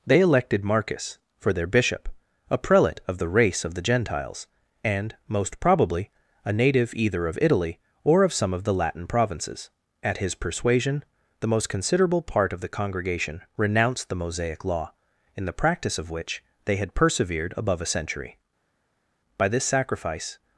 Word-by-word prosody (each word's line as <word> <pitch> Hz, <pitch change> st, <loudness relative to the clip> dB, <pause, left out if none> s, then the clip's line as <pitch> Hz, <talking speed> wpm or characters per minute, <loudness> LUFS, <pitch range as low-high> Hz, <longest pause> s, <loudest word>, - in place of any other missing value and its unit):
They -, -, +7 dB
elected 125 Hz, -, +4 dB
Marcus 105 Hz, +1 st, -2 dB, 0.2 s
for -, -, +1 dB
their 85 Hz, -2 st, -3 dB
bishop, 125 Hz, +7 st, +2 dB, 0.4 s
a -, -, +2 dB
prelate -, -, +4 dB
of 95 Hz, -1 st, -4 dB
the 85 Hz, -, -3 dB
race 110 Hz, 0 st, +4 dB
of 85 Hz, 0 st, -6 dB
the 90 Hz, -, -6 dB
Gentiles, 120 Hz, +1 st, -1 dB, 0.4 s
and 105 Hz, 0 st, -1 dB
most 100 Hz, -3 st, -3 dB
probably 100 Hz, -, +3 dB, 0.3 s
a 100 Hz, -, -2 dB
native 120 Hz, +1 st, +3 dB
either 95 Hz, -7 st, 0 dB
of 80 Hz, -, -5 dB
Italy 90 Hz, -, +2 dB, 0.2 s
or 170 Hz, +6 st, +7 dB
of 185 Hz, -, +3 dB
some 105 Hz, -4 st, 0 dB
of 90 Hz, +1 st, -5 dB
the 105 Hz, -1 st, +1 dB
Latin 85 Hz, -2 st, -2 dB
provinces. 115 Hz, +2 st, -2 dB, 0.3 s
At -, -, -1 dB
his -, -, -3 dB
persuasion, 125 Hz, +4 st, 0 dB, 0.3 s
the 110 Hz, -, -3 dB
most 110 Hz, -1 st, +1 dB
considerable 175 Hz, -, +2 dB
part 105 Hz, -9 st, +1 dB
of 90 Hz, -, -8 dB
the -, -, -6 dB
congregation 90 Hz, -4 st, -4 dB, 0.2 s
renounced 115 Hz, +4 st, +2 dB
the 95 Hz, -, -4 dB
Mosaic 85 Hz, -2 st, -5 dB
law, 85 Hz, -4 st, -3 dB, 0.4 s
in -, -, -6 dB
the -, -, -4 dB
practice -, -, 0 dB
of 80 Hz, -, -8 dB
which 80 Hz, 0 st, -6 dB, 0.2 s
they 100 Hz, -, +1 dB
had 100 Hz, 0 st, -5 dB
persevered 105 Hz, -, +1 dB
above -, -, -1 dB
a -, -, -5 dB
century. -, -, -4 dB, 1.0 s
By 95 Hz, -, +4 dB
this 125 Hz, +5 st, 0 dB
sacrifice 135 Hz, -1 st, -2 dB
105 Hz, 165 wpm, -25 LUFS, 90-125 Hz, 1.0 s, They